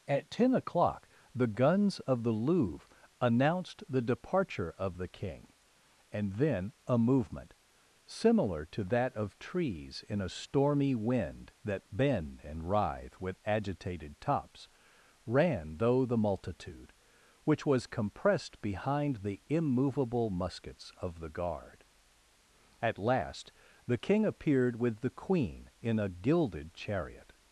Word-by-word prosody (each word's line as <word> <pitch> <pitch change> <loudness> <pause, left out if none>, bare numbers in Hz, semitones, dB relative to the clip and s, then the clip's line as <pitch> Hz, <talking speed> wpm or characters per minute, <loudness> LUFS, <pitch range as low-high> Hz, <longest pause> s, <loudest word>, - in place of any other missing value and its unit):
At 140 0 0
ten 245 +3 +5
o'clock 170 +1 +1 0.3
the 125 +1 +3
guns 180 - +4
of 130 -3 0
the 120 - +2
Louvre 150 +11 +1 0.3
announced 145 - +2
the 130 -4 +1
departure 125 - -1
of 95 -2 -4
the 90 -1 -7
king, - - -11 0.6
and 105 -2 -3
then 110 - +1 0.2
a 125 -2 +4
movement, 120 +1 +2 0.5
similar 210 - +3
to 105 +5 -5
that 120 +6 +1
of 105 -2 -5
trees 95 - -4
in 105 -1 -2
a 90 - -5
stormy 140 +2 +2
wind 110 - -2
that - - -5
bend 90 - +1
and 80 +4 -9
writhe 70 -12 -1
with 95 0 -6
agitated 90 -7 -4
tops, - - -3 0.6
ran 80 0 +2
though 125 +5 +4
the 120 -1 +1
multitude, 95 -11 -3 0.5
which 155 0 +2
was 130 -5 +3
compressed 145 - 0
behind 140 +7 -1
the 100 -2 -6
immovable 130 -5 +1
muskets 90 -1 -7
of 85 -2 -7
the 80 -1 -10
guard. 90 +2 -7 1.0
At - - 0
last - - -1 0.4
the 120 0 +2
king 210 +2 +3
appeared 130 - +2
with 120 -3 0
the 125 - -1
queen 100 - -2
in 115 -2 +1
a 105 -1 0
gilded 95 - 0
chariot. 90 - -7
115 Hz, 130 wpm, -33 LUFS, 95-140 Hz, 1.0 s, ten